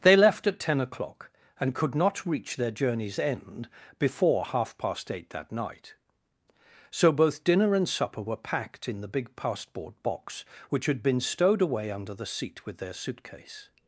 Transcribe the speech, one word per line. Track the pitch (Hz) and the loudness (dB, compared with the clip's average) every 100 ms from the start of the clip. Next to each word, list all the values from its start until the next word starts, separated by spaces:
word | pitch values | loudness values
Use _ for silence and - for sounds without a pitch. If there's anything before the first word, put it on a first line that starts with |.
They | 185 | 8
left | 196 208 - 208 | 10 8 6 -4
at | - | -2
ten | - 143 | -2 0
o'clock, | 131 - 87 - - _ _ _ | -2 -4 -8 -8 -20 _ _ _
and | 131 | -4
could | 127 147 | 0 -2
not | 135 185 - | 2 0 0
reach | 175 143 - | -4 -4 -4
their | - 120 | -4 -4
journey's | 107 135 117 107 101 | 0 0 0 -4 -2
end | 147 120 - - 117 - - _ | -2 -2 -8 -12 -12 -14 -20 _
before | 139 - 175 107 | -2 4 2 4
half | 85 156 185 - | 0 -2 -2 -4
past | 107 90 - | -4 -4 -8
eight | 95 - | -10 -8
that | 85 73 | -12 -8
night. | 113 107 - - - _ _ _ _ _ _ _ - _ | -6 -6 -10 -20 -20 _ _ _ _ _ _ _ -20 _
So | - 170 | 4 4
both | 143 156 - | 6 2 2
dinner | - 175 208 | 2 4 4
and | 196 185 | 2 0
supper | - 104 - | -2 -4 -4
were | 104 110 | -6 -8
packed | - 147 110 - - | -4 -6 -6 -10 -8
in | 104 | -6
the | 101 | -4
big | 139 120 | -6 -6
pasteboard | - 127 101 - 95 85 - | -6 -4 -4 -8 -10 -12 -6
box | 120 87 - - - - - | -6 -6 -10 -14 -16 -20 -4
which | 139 - | -2 0
had | 131 | 0
been | 135 127 | 0 0
stowed | - - 180 214 | -2 2 2 4
away | 175 113 107 | 2 0 -4
under | 98 101 | -6 -8
the | 101 | -8
seat | 104 - 127 - | -10 -8 -10 -10
with | - 90 | -14 -10
their | 92 | -10
suitcase. | 90 - 123 - - - - - _ | -8 -8 -10 -14 -18 -16 -20 -20 _